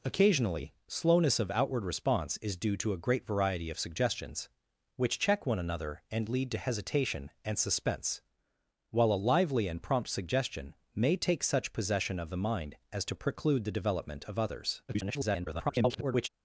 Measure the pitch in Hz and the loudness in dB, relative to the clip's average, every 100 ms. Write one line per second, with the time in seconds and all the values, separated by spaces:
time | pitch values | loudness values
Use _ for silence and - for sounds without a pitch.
0 | 127 - 202 151 110 80 69 _ _ - | -4 4 4 6 2 0 -4 _ _ 0
1 | 160 175 160 - 95 95 135 127 95 - | 4 6 6 2 0 0 0 0 -2 -2
2 | - 113 76 - 107 87 110 101 110 92 | 2 2 0 -4 -4 -2 0 0 0 -2
3 | 123 123 - 101 95 92 82 80 - 80 | 0 -2 0 2 2 0 -4 -4 -6 0
4 | 127 - 71 69 - _ _ _ _ - | 0 0 -6 -8 -12 _ _ _ _ -2
5 | 123 - - 202 139 101 87 85 78 73 | -2 0 0 2 0 0 0 -2 -4 -8
6 | _ 110 110 127 131 110 - 107 - 147 | _ -4 0 -2 -2 -2 -2 -4 0 0
7 | 135 - 69 _ 110 107 101 - - 85 | 0 -4 -8 _ -4 -2 0 0 -2 -2
8 | - - _ _ _ _ _ _ _ 110 | -4 -6 _ _ _ _ _ _ _ 2
9 | 113 98 104 151 175 131 98 82 - 131 | 4 4 4 4 4 2 0 -2 0 -2
10 | - - 85 127 127 - 69 - _ - | 0 -6 0 0 0 -6 -10 -14 _ 0
11 | 123 175 - 170 - 139 - - 101 101 | 2 2 2 0 2 0 0 -4 0 0
12 | - 90 80 90 104 107 76 - _ 101 | 0 -4 -2 -2 0 -2 -4 -10 _ -6
13 | - 92 143 - 156 139 104 98 101 90 | -6 -2 -2 0 2 2 0 0 0 0
14 | - 71 - 101 110 120 - - - 104 | -4 -10 -6 -2 -2 -2 -6 -8 -4 -2
15 | 98 143 110 95 85 78 147 - 117 - | -2 -2 0 0 -2 -2 -2 2 2 2
16 | 139 123 - _ | 0 0 -2 _